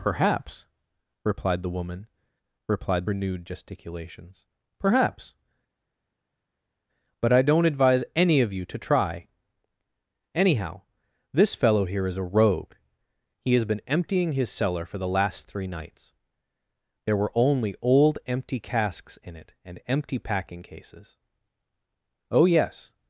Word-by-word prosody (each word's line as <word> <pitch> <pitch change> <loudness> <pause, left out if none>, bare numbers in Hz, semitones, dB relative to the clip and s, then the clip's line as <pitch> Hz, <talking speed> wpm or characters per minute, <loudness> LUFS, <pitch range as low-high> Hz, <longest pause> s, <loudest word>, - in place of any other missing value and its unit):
"Perhaps," - - -1 0.6
replied 90 -2 -1
the 90 - -5
woman, 90 +3 -7 0.6
replied 90 -2 -1
renewed 95 -4 -4
gesticulations, 85 +2 -13 0.3
"perhaps; - - +1 1.9
but 120 +1 +2
I 125 +1 +8
don't 150 +5 +4
advise 130 -5 +4
any 165 -5 +5
of 110 -5 0
you 95 -2 -6
to - - -9
try. - - -1 1.0
Anyhow, 110 - +1 0.5
this 195 +8 +4
fellow 110 -5 +3
here 95 +1 -3
is 95 0 -4
a 95 - -2
rogue; 105 +2 +2 0.7
he 125 - 0
has 120 -2 +4
been 110 -1 -2
emptying 175 +2 0
his 130 -6 -1
cellar 90 -5 -2
for 90 +4 -10
the 95 -1 -4
last 95 0 -1
three 95 -2 -7
nights; 85 -4 -12 0.9
there 105 -1 +2
were 105 +1 -1
only 120 -4 +2
old 140 +5 +5
empty 125 0 -4
casks 105 -4 -3
in 90 - -14
it 80 - -19
and 90 -1 -14
empty 135 0 -2
packing 95 -6 -6
cases! - - -19 1.1
Oh 165 - +5
yes! 170 -3 +1
105 Hz, 125 wpm, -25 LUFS, 90-130 Hz, 1.9 s, I